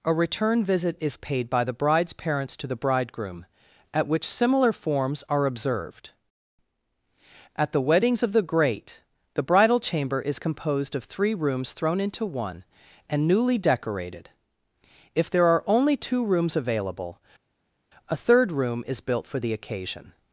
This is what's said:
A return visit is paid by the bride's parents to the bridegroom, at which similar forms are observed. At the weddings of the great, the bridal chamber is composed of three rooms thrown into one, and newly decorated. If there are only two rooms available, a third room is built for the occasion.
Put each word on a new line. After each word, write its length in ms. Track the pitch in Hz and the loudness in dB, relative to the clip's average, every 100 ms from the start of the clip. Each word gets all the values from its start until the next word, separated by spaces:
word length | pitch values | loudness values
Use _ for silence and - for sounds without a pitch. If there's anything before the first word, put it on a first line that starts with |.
A 100 | - | 0
return 480 | 160 170 - 214 233 | 0 0 0 0 0
visit 340 | 190 185 175 165 | 2 0 0 -2
is 180 | 156 - | -6 -6
paid 300 | - 135 120 | -4 -4 0
by 160 | 127 | 0
the 100 | 120 | 0
bride's 400 | 120 147 160 175 | 0 2 2 0
parents 440 | - 170 143 135 - | -6 -4 -4 -4 -10
to 100 | 131 | -8
the 80 | |
bridegroom, 720 | 123 135 131 123 - 98 87 87 _ _ _ _ | -4 0 0 -2 -6 -8 -10 -16 _ _ _ _
at 140 | 156 143 | -4 0
which 180 | 156 | -2
similar 480 | - - 240 269 247 | -2 -2 2 4 2
forms 500 | - 160 143 131 147 - | 0 -2 0 -2 -4 -2
are 160 | 147 | 0
observed. 640 | 139 120 139 113 82 - - _ _ _ _ _ _ _ _ _ _ _ _ - - - | 0 -2 -2 -2 -4 -14 -20 _ _ _ _ _ _ _ _ _ _ _ _ -20 -14 -4
At 160 | 151 | 0
the 80 | 147 | 0
weddings 420 | 131 170 240 240 | 4 4 4 2
of 80 | 220 | 2
the 120 | 220 | 0
great, 580 | 170 165 147 104 - - _ _ _ | 2 2 2 0 -8 -20 _ _ _
the 80 | - | -6
bridal 380 | 135 180 220 240 | 4 4 6 2
chamber 400 | - 160 135 135 | 0 -2 0 -2
is 180 | 139 143 | -2 -4
composed 580 | 160 156 160 143 139 | -4 -4 -2 -2 -2
of 100 | 139 | -6
three 280 | - - 208 | -8 -2 -2
rooms 400 | 208 151 131 127 | 0 -2 -2 -6
thrown 260 | - 160 185 | -4 -2 0
into 280 | 202 - 214 | -4 -4 -6
one, 360 | 135 104 85 - _ - - - | -4 -6 -8 -18 _ -20 -20 -4
and 180 | 147 156 | 0 2
newly 300 | 202 247 247 | 4 2 2
decorated. 720 | 170 127 - 98 90 87 - _ _ _ _ _ _ _ _ | 2 0 -2 -6 -6 -10 -18 _ _ _ _ _ _ _ _
If 160 | - 165 | -4 0
there 160 | 180 170 | 4 4
are 160 | 165 | 4
only 320 | - 226 285 285 | 4 2 4 0
two 280 | - 247 | 0 -2
rooms 320 | 226 180 170 160 | 2 2 2 0
available, 640 | 123 110 98 87 87 87 _ _ _ _ _ _ _ - - | 0 -2 -2 -6 -8 -10 _ _ _ _ _ _ _ -20 -8
a 80 | 160 | -4
third 340 | - 240 233 | 4 4 4
room 320 | 147 123 120 120 | 0 -2 -2 -4
is 140 | 123 | -6
built 260 | - 120 - | -2 -4 -2
for 120 | 131 | -4
the 140 | 113 | -4
occasion. 640 | 107 - 104 92 - - _ _ | -4 -6 -8 -6 -10 -16 _ _